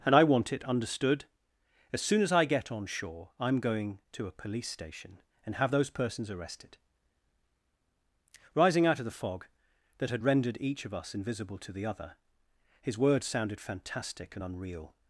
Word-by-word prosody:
And 135 0 +8
I 150 - +12
want 135 -7 +5
it 135 - -3
understood 130 +3 +1 0.7
as - - -1
soon 210 +1 +4
as 195 -3 +3
I 170 -2 +8
get 145 -4 0
on 105 -3 -6
shore 85 -2 -7
I'm 130 +2 +2
going 110 -5 -2
to 110 - -6
a 95 - -8
police 110 +5 -6
station 80 -1 -11 0.2
and 110 -1 -6
have 135 +3 +2
those 140 -1 +3
persons 115 -3 -3
arrested." 85 -4 -11 1.8
Rising 170 -2 +7
out 160 -4 +5
of 120 - -6
the 115 - -8
fog 90 -1 -6 0.5
that 130 -3 -2
had 120 -2 -3
rendered 130 -3 +3
each 140 +1 -3
of - - -9
us - - -7
invisible 100 -1 -6
to 100 - -12
the 100 +2 -6
other, 105 -3 -7 0.7
his - - -4
words 140 0 +5
sounded 110 -4 -2
fantastic 95 -3 -8
and 95 - -7
unreal. 90 -3 -10
120 Hz, 175 wpm, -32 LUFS, 100-135 Hz, 1.8 s, I